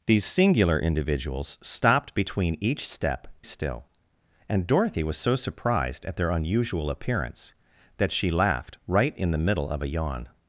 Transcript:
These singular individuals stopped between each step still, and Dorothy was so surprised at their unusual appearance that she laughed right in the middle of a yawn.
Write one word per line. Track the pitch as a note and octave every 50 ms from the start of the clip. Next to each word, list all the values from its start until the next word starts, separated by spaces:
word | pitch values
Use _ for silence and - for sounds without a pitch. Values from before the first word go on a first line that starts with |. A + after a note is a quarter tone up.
| _
These | - A2 G#2 -
singular | - - F#3 F#3 G3+ F3+ A#2+ F#2+ E2+ D#2+ D2
individuals | - E2 D#2 D2+ C#2+ D2+ D2 C2+ B1+ D2+ C2 C2+ C#2+ - - _
stopped | - - - - - A#2+ B2 C#3+ - - _
between | G2 G2 - - G#2 F#2 E2+ D#2+ -
each | - A2+ D3 - -
step | - - - - D2+ C2 - - - - -
still, | - - - - D#2 C#2 B1 A1+ A#1 _ _ _ _ _ _ _ _ _ _ _ _ -
and | A2 F#2+ F2
Dorothy | F2 C3+ F3 A3+ G#3+ - - D#2
was | D#2 D#2
so | - - B2 B2+
surprised | C3+ - - - - - A#2+ A#2+ F2+ C2 B1+ B1 - -
at | E2+ F2
their | - F2+ E2
unusual | E2+ E2 D#2+ D#2+ G2 A#2 A#2+ A#2 - E2 D2+ D2
appearance | C#2 - - - B2 G2 C2 B1 - - - - _ _ _ _ _ _ _ _ _ -
that | G2+ F2+
she | - - - F2+
laughed | E2 E2+ F#2+ G2+ D2 B1 B1 - - _ _ -
right | F2+ G2+ A#2+ D3+ -
in | - F#2+ E2+
the | E2 D#2 D#2+
middle | F#2+ G#2+ E2+ C#2+ C2+
of | D2 C#2+
a | D2 C#2
yawn. | D2 E2 D#2+ D2 C2+ B1 A#1+ - _ _ _